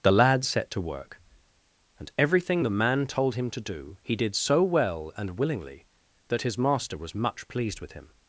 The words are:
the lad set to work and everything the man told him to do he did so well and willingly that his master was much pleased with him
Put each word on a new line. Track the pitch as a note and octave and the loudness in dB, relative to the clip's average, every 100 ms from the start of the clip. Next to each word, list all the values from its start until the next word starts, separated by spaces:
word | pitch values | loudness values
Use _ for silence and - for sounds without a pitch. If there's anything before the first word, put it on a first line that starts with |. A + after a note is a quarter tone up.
the | F#2+ | 6
lad | G2 B2+ C3 | 6 6 4
set | C3 A2+ - | 0 -2 -2
to | G#2+ | -6
work | E2+ C#2 - - - - _ _ _ _ _ _ | -4 -8 -10 -20 -20 -20 _ _ _ _ _ _
and | - - | -8 0
everything | D3 F3+ F3 F3 | 4 2 2 0
the | C3 | 2
man | G2+ A#2 C3+ C3+ | 2 2 2 0
told | - C3+ A#2 | 0 0 0
him | B2 | -6
to | B2+ | -6
do | A2 E2 C#2+ F#2 | -8 -8 -10 -14
he | - A2 | -6 -2
did | A2 | 0
so | - - D3 | -2 2 2
well | F#3 E3+ A2 E2 D#2 - | 4 2 0 -2 -8 -8
and | G2+ F2+ | -8 -2
willingly | C#3+ B2 C#2 C2+ _ _ _ _ _ | -2 -2 -8 -14 _ _ _ _ _
that | A#2 | -2
his | B2 A2+ | -2 0
master | C3 C#3 - D#2 | 0 0 -2 -10
was | E2 | -8
much | G#2 A#2 - - | -2 -2 -2 -8
pleased | B2 A2+ - | -4 -4 -6
with | F2 | -12
him | D2+ C2 _ | -14 -18 _